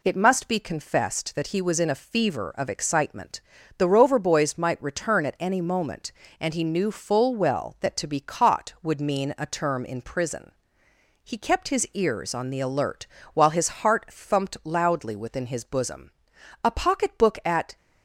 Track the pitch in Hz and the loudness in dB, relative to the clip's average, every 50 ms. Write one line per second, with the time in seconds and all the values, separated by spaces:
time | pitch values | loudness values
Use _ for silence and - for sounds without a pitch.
0 | _ 190 180 190 202 233 262 - - - 226 202 - - 175 156 - - - 139 | _ 0 0 4 4 4 4 4 -2 -2 -2 -2 -2 -4 -8 -8 -6 -2 0 0
1 | 117 92 - - - - - 151 143 - - 196 185 175 165 160 170 160 135 - | 0 0 -4 -6 -8 -6 -6 -6 -6 -4 -4 -2 0 0 2 2 2 0 0 -4
2 | - _ - 233 226 214 156 120 95 78 - - 139 127 98 - - - - 160 | -6 _ -2 0 0 0 -2 -2 -6 -6 -6 -6 -6 -6 -4 -4 -4 0 0 0
3 | 147 - - 101 90 - - - _ _ - - - - - - 190 175 196 220 | 0 0 -6 -14 -14 -14 -16 -18 _ _ -20 -20 -20 -20 -2 0 2 4 8 8
4 | 262 269 277 240 180 185 165 151 151 147 - - 170 170 156 - - 143 - - | 8 6 6 2 4 4 4 4 4 2 0 -2 -2 -2 -2 -2 -6 -8 -8 -6
5 | - - 220 190 151 131 - _ 165 185 190 185 170 170 180 185 165 127 85 - | -2 0 0 2 2 0 -4 _ -4 -2 -2 -2 -2 -2 -2 -2 -2 -4 -6 -10
6 | - - _ _ - - - _ - 160 151 170 165 160 160 175 196 214 196 - | -14 -16 _ _ -20 -20 -12 _ -6 -4 -2 -2 -2 0 0 0 0 -2 -4 -8
7 | - - 208 214 240 262 254 214 180 143 120 85 - - - _ - - _ - | -4 0 2 4 4 2 2 2 2 2 2 0 -4 -8 -10 _ -6 -4 _ -4
8 | - 147 147 139 _ - - - 240 220 - - - - - _ - 160 156 139 | -6 -4 -6 -6 _ -10 0 2 4 4 4 2 -4 -14 -20 _ -2 -2 -2 0
9 | 147 147 143 135 139 139 - - 151 - - - 170 147 135 127 120 - 131 123 | 0 -2 -2 -2 -4 -6 -4 -6 -8 -8 -6 -4 -2 -2 -2 -2 -4 -6 -8 -10
10 | - - - 180 175 151 - - - - _ _ _ _ _ _ _ _ _ _ | -10 -6 -4 -4 -2 -2 -4 -10 -14 -16 _ _ _ _ _ _ _ _ _ _
11 | _ _ _ _ _ - 247 214 - - 349 359 - - 285 247 - - - 196 | _ _ _ _ _ -12 -12 -10 0 -2 -2 0 0 -4 -2 -2 -2 -2 -2 -2
12 | 190 156 113 95 - - - 123 127 127 135 131 135 127 135 143 135 98 - _ | -2 0 -2 -2 -6 -8 -8 -6 -6 -6 -4 -4 -4 -2 0 0 -2 -2 -4 _
13 | - _ - - - - _ 156 151 156 156 175 165 - - - - 220 220 226 | -18 _ -20 -20 -20 -6 _ 4 4 6 6 2 -2 -2 -6 0 2 2 2 2
14 | - - - - - - 214 196 196 190 - - _ 156 165 170 170 175 170 156 | -2 -10 -20 -20 -2 0 0 0 0 -2 -10 -12 _ -4 -2 0 2 2 0 0
15 | - 113 107 101 110 113 - 135 127 117 123 117 110 _ - 131 123 85 73 65 | -2 -8 -8 -8 -8 -8 -6 -6 -6 -4 -6 -8 -6 _ -2 -2 -2 -2 -6 -12
16 | 67 - _ _ _ _ _ - - - - _ - 233 - - - 349 392 - | -16 -20 _ _ _ _ _ -20 -20 -20 -10 _ -2 0 0 2 0 0 2 2
17 | - 392 _ _ 226 220 - - _ 170 170 165 - - - _ _ _ _ _ | -2 -4 _ _ 4 4 4 0 _ 0 0 0 -2 -4 -12 _ _ _ _ _